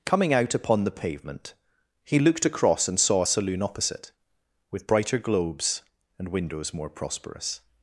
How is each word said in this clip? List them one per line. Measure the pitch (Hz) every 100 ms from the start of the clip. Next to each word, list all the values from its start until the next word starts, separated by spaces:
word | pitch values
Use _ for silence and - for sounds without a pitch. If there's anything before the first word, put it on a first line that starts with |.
Coming | - 196 180
out | 131 120
upon | 120 - 107
the | 98
pavement, | - 90 71 71 - - _ _ _ _ _
he | - 147
looked | 151 165
across | 156 - 107 82 -
and | 92
saw | - 98
a |
saloon | 90 - 95 92
opposite | 101 - - - - _ _ _ _ _ _
with | 98 -
brighter | 107 104 123
globes | 117 101 85 76 - - _ _ _ -
and | 90
windows | 92 82 76 78
more | 82 76
prosperous. | - 71 - - - - - _ _